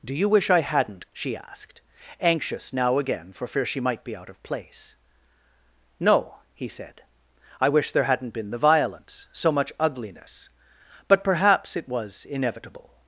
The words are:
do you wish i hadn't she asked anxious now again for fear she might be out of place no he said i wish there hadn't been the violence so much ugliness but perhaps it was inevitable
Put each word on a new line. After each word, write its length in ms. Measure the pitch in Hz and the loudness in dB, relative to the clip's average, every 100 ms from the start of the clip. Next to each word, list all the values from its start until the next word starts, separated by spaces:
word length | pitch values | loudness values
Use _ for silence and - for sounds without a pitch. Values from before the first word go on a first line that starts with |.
do 100 | - | -6
you 140 | 139 202 | -2 4
wish 220 | 208 190 | 4 6
i 120 | 175 | 2
hadn't 460 | 143 151 123 95 - | 4 0 0 -6 -16
she 240 | - 139 104 | -8 -6 -6
asked 440 | - - - - _ _ - - | -10 -14 -14 -16 _ _ -20 0
anxious 520 | 175 165 - 107 - | 2 2 -2 -4 -4
now 260 | 131 123 135 | 0 2 2
again 340 | 131 98 87 | 0 -4 -8
for 160 | - 120 | -10 -4
fear 160 | 143 | -2
she 160 | 120 139 | -2 -2
might 240 | 127 120 | -2 -4
be 100 | - | -8
out 140 | 98 92 | -12 -14
of 140 | 92 | -18
place 520 | - 135 90 - - - _ _ _ _ _ _ _ _ _ _ | -8 -8 -8 -16 -16 -18 _ _ _ _ _ _ _ _ _ _
no 400 | 185 170 - - _ | 4 4 2 -18 _
he 140 | _ 123 | _ -6
said 340 | - 92 - _ _ _ _ _ - | -6 -8 -18 _ _ _ _ _ 0
i 80 | 135 | 2
wish 220 | 147 139 | 4 2
there 140 | 151 | 0
hadn't 300 | 127 131 127 | 2 0 0
been 160 | 113 104 | -8 -8
the 80 | 117 | 2
violence 680 | 147 156 120 82 - - - | 4 4 2 -4 -12 -12 -8
so 180 | - 165 | 0 0
much 220 | 147 135 - | 2 -2 -2
ugliness 680 | 156 131 107 82 - - - _ _ _ _ - _ | -2 -2 -10 -12 -14 -12 -14 _ _ _ _ -20 _
but 160 | 196 | 2
perhaps 500 | 196 170 202 190 - | 2 2 4 4 0
it 140 | 175 - | -8 -4
was 360 | 123 107 - | -4 -4 -8
inevitable 720 | - 135 127 110 - - - _ | -6 -2 -2 -2 -14 -16 -20 _